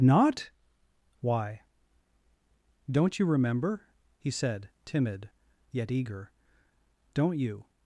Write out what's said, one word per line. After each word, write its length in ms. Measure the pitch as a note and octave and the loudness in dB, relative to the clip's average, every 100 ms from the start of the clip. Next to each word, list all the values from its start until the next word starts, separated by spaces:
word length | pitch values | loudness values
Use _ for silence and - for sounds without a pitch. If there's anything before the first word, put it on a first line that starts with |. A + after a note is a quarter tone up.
"Not? 480 | C3 D3 C4 - - _ _ _ _ _ _ _ | 8 6 4 0 -12 _ _ _ _ _ _ _
Why" 420 | A#2+ A#2 G#2 G#2+ _ _ _ _ _ _ _ _ _ _ _ _ - | -2 -2 -4 -12 _ _ _ _ _ _ _ _ _ _ _ _ -2
"Don't 300 | C3+ F#3 - | 2 2 2
you 60 | |
remember?" 580 | F#3 D3 A#2+ A#2+ E3 G#3+ _ _ _ _ | 0 2 2 0 -2 -6 _ _ _ _
he 140 | C#3+ | -8
said, 380 | - C3 G#2 G2+ _ | -4 -4 -4 -12 _
timid, 460 | - D#3 A#2+ G2 G#2 _ _ _ _ | -6 -2 -2 -4 -14 _ _ _ _
yet 200 | B2+ A2 | -8 -4
eager. 400 | B2+ B2 G2 G2+ _ _ _ _ _ _ _ _ | -4 -4 -10 -14 _ _ _ _ _ _ _ _
"Don't 240 | - E3 D#3+ | -2 0 0
you?" 280 | B2 G2+ - _ | -4 -6 -16 _